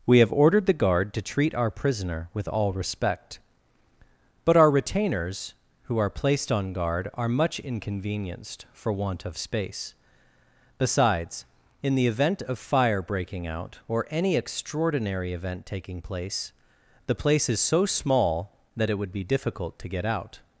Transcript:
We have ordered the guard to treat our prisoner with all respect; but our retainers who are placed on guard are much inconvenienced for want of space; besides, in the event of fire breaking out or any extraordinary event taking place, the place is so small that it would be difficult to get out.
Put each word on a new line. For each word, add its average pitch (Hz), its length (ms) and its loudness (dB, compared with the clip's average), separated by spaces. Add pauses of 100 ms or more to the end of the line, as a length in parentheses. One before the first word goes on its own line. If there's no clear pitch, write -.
We 123 140 8
have 113 140 6
ordered 165 320 6
the 190 80 4
guard 98 400 2
to 107 80 -2
treat 143 320 0
our 117 160 0
prisoner 90 640 -2
with 104 140 -4
all 101 260 0
respect; - 640 -4 (1080)
but 165 120 6
our 156 140 8
retainers 135 840 -2 (300)
who 113 160 -2
are 104 100 2
placed 139 420 0
on 98 220 0
guard 87 400 -2
are 117 160 -2
much 143 300 0
inconvenienced 101 1120 -6
for - 180 -6
want 98 340 -4
of 90 120 -8
space; - 560 -6 (840)
besides, 107 680 0 (380)
in 135 100 0
the 127 140 2
event 139 340 0
of 127 160 -6
fire 117 460 2
breaking 92 420 -4
out 82 320 -8 (100)
or 113 220 -2
any 170 260 0
extraordinary 113 1000 -2
event 90 340 -6
taking 90 340 -8
place, 92 500 -6 (540)
the 127 80 0
place 147 340 2
is 110 120 0
so 175 260 2
small 98 720 0 (180)
that 110 140 0
it 104 80 0
would 98 140 -6
be 98 120 -6
difficult 101 540 -4
to - 120 -12
get 90 160 -4
out. 107 340 -4 (220)